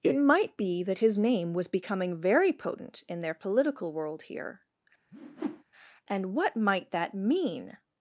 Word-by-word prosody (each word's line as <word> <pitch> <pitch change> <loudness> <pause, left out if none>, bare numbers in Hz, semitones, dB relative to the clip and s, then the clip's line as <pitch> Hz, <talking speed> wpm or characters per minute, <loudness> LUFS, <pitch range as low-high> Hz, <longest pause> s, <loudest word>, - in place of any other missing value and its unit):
It - - +4
might 295 +10 +5
be 180 -4 -1
that 190 0 -2
his 225 -1 +4
name 210 -6 +2
was 180 0 -2
becoming 185 -1 -2
very 215 - +5
potent 310 - -9
in 170 - -7
their 160 -1 -3
political 195 - 0
world 155 0 -6
here. - - -11 1.4
And 190 -1 -3
what - - +1
might 200 -5 +1
that 170 +2 -2
mean! 250 - -1
195 Hz, 150 wpm, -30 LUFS, 175-230 Hz, 1.4 s, might